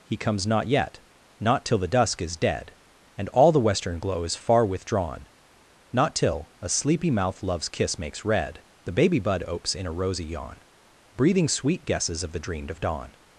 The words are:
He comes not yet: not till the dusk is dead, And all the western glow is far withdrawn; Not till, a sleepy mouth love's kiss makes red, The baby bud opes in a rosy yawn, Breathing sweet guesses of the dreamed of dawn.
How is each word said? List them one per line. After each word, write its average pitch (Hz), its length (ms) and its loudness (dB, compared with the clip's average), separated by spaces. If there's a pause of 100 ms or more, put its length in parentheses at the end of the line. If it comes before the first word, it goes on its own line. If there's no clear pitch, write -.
He 110 140 -4
comes 104 300 -2
not 107 200 2
yet: 123 340 0 (380)
not 117 240 2
till 120 140 0
the 92 100 0
dusk 117 360 2
is 85 160 -6
dead, 90 360 -2 (440)
And 98 100 -4
all 143 240 6
the 151 80 6
western 98 400 0
glow 90 240 -2
is 82 100 -4
far 117 300 4
withdrawn; 92 640 -2 (640)
Not 139 240 0
till, 76 360 0 (100)
a 92 80 -6
sleepy 170 400 2
mouth 95 320 0
love's 90 260 -2
kiss - 300 -2
makes 76 260 -8
red, 95 380 0 (240)
The 95 60 -6
baby 160 260 4
bud 95 280 0
opes - 280 -6
in 95 120 -6
a 82 60 -4
rosy 87 320 -2
yawn, 78 400 -10 (520)
Breathing 175 340 4
sweet - 340 -2
guesses 85 400 -2
of 80 80 -8
the 87 80 -6
dreamed 78 300 -8
of 78 100 -10
dawn. 76 360 -4 (240)